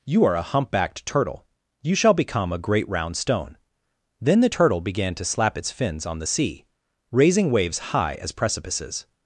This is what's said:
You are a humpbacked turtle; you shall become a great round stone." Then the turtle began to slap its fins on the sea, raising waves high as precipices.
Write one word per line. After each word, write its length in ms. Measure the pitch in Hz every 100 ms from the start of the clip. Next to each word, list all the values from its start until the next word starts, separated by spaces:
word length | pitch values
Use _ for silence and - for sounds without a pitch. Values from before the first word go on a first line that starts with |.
You 220 | - 185
are 80 | 160
a 80 | 85
humpbacked 640 | 85 139 135 101 87 -
turtle; 400 | - 143 95 - _ _ _ _
you 100 | 147
shall 220 | 190 226
become 360 | 175 - 113 90
a 60 | 87
great 320 | 95 107 -
round 260 | 90 82
stone." 440 | 85 - 110 73 - _ _ _ _ _ _
Then 200 | 120 208
the 100 | 247
turtle 320 | - 165 87
began 340 | 92 95 95
to 100 | 87
slap 320 | 92 - 107 78
its 160 | -
fins 340 | - 113 78 82
on 120 | 80
the 80 |
sea, 420 | 80 - 110 65 _ _ _ _ _
raising 400 | 120 160 185 180
waves 280 | 117 87 -
high 360 | - 139 80 -
as 100 | 85
precipices. 760 | - 110 - 87 - 65 - - _